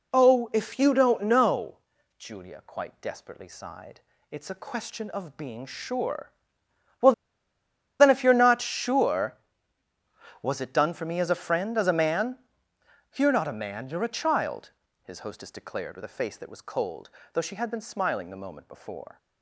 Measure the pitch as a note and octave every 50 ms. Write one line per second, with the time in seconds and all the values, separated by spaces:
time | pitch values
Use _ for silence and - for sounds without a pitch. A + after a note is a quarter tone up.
0 | _ _ - C4 B3+ B3+ C4 B3 A#3 - - A3 G#3+ - - - C#4 C#4+ C4 C4
1 | C4 B3 A#3 - G3+ G#3+ A#3 C4 B3 G3 C#3+ G#2 E2+ B1+ - _ _ _ _ _
2 | _ _ _ _ - - A2+ G2 F2+ F2+ D#2 D2+ _ - - G2 F2+ - _ _
3 | - G#2+ - - _ - - - F#2+ F2+ - - F#2+ F2 E2 F#2 F#2+ - - -
4 | _ _ _ _ _ _ - C#3+ - - F#3 _ - - - A3+ - - - -
5 | A3 G#3+ - G3 F3+ D#3 - - - C3 A2+ A2+ C3 - - - - - B3 B3+
6 | F#3+ G#2+ - - - - _ _ _ _ _ _ _ _ _ _ _ _ _ _
7 | - C4 A#3 _ _ _ _ _ _ _ _ _ _ _ _ _ _ _ _ -
8 | C#4+ C#4 C4 C4+ - B3+ B3 A#3+ B3 B3 A#3+ A#3+ - - - - - B3 C4 C#4
9 | F#3+ A2 F2 F#2 G2+ A2 - _ _ _ _ _ _ _ _ _ _ _ _ _
10 | _ _ _ _ - - - - - B2 C#3 - C3 - - D#3 D3 E3 E3+ -
11 | E3+ E3 E3+ F3 F3+ E3 F3 - - - E3+ E3+ F#3+ A3 A#3 A3+ G3 F3+ E3+ D#3+
12 | D#3+ D#3 D#3+ F3+ A3 B3+ B3+ _ _ _ _ _ _ _ _ _ _ _ _ _
13 | _ _ _ - C#4 C#4+ C4+ G#3+ D#3+ D3 A#2 G#2+ G#2+ G2+ G2+ G#2+ B2 C3 D3+ F3
14 | G#3+ A#3 - - - D#4+ D4+ G#3 B2 E2 A#1+ G#1 - - _ _ _ _ _ _
15 | _ - F#2 - - G#2+ G2+ - G2 - - G2+ _ - - G#2 F2 D2+ - F#2
16 | F#2 - - - B2+ G#2 - - F#2+ - G#2+ - _ - - C3+ A2 F2+ E2 B1+
17 | G1+ - _ - - _ _ E3+ E3 - G3 F3+ A#3+ A3 A#3 A3 G#3 - - G#3
18 | F#3+ E3+ B2+ G2+ F2+ F2 F#2+ F#2+ G2 F#2+ D#2 D2 - _ C2+ - - - F#2+ D2
19 | - - - _ _ _ _ _